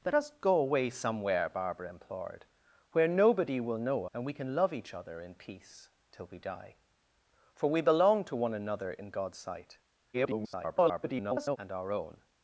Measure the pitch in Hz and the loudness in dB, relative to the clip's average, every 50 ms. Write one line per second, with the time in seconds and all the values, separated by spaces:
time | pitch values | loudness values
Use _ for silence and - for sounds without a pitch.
0 | _ 185 220 294 285 - - _ - 190 190 165 139 135 147 135 127 120 - - | _ 2 2 2 2 0 -14 _ 4 4 4 6 4 4 2 2 2 0 -2 -2
1 | - 117 113 107 101 101 95 87 87 80 - 95 92 92 87 - 90 87 90 87 | -2 -2 0 0 2 2 2 2 2 0 -2 -4 -4 -4 -4 -6 -8 -10 -10 -14
2 | - - 95 92 90 90 - - - _ _ _ _ _ _ _ _ _ - 165 | -12 -10 -8 -8 -8 -8 -10 -14 -18 _ _ _ _ _ _ _ _ _ 2 2
3 | 160 165 175 185 202 226 240 185 170 139 135 127 117 120 117 113 117 131 139 117 | 4 4 4 6 6 6 6 4 0 0 0 -2 -2 -2 -2 -2 -2 -2 -2 -2
4 | 87 - - 120 123 139 - - 135 131 131 156 190 185 165 120 101 - - 87 | -4 -6 -6 -6 -6 -6 -6 -6 -6 -4 2 2 2 2 0 -6 -10 -10 -12 -12
5 | 87 82 82 82 87 87 90 _ - - 98 92 - - - - - _ _ _ | -10 -10 -12 -10 -12 -12 -14 _ -14 -14 -14 -14 -16 -20 -20 -20 -20 _ _ _
6 | _ _ - - 95 90 90 87 - 98 92 98 98 98 - _ _ _ _ _ | _ _ -14 -14 -12 -12 -12 -10 -8 -8 -8 -8 -12 -18 -20 _ _ _ _ _
7 | _ _ _ _ _ _ _ _ _ _ _ - - 143 156 165 151 165 160 160 | _ _ _ _ _ _ _ _ _ _ _ -2 0 2 2 4 6 6 6 8
8 | 180 202 220 214 185 - 147 120 117 117 113 104 104 107 104 101 98 92 - - | 6 6 6 4 0 -4 -2 -2 0 0 0 -2 -2 -4 -4 -4 -4 -6 -6 -8
9 | 101 101 - 101 98 92 - - - 92 87 85 87 _ - _ _ _ _ _ | -10 -8 -6 -4 -4 -4 -6 -10 -10 -10 -10 -10 -12 _ -20 _ _ _ _ _
10 | _ _ - 123 - - 107 110 107 - - 92 175 - - - 175 165 - - | _ _ -2 -2 0 0 -2 -4 -4 -6 -8 -6 -6 -2 2 4 4 4 4 0
11 | - - 131 123 101 104 131 - 285 - 143 113 101 95 95 92 92 95 104 101 | -4 -4 -4 -4 -2 -2 -4 -2 -2 -4 -4 -4 -6 -8 -8 -6 -4 -2 -2 -2
12 | 80 80 80 - _ _ _ _ | -4 -6 -12 -20 _ _ _ _